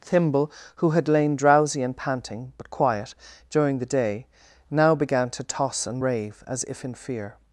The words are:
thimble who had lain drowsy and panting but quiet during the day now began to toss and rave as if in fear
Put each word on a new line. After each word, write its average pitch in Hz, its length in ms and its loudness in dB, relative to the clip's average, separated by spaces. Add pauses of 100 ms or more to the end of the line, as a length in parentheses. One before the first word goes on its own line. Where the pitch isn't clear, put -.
thimble 147 500 2 (260)
who 170 120 2
had 156 180 2
lain 151 280 4
drowsy 143 480 4
and 127 120 -4
panting 127 600 -8
but - 140 -16
quiet 117 420 -2 (380)
during 143 260 2
the 123 80 -4
day 120 400 -2 (440)
now 156 260 4
began 131 360 -2
to - 120 -10
toss - 420 -4
and 123 180 -6
rave 113 460 -4
as 127 180 -8
if - 200 -12
in 123 100 -10
fear 107 420 -10 (160)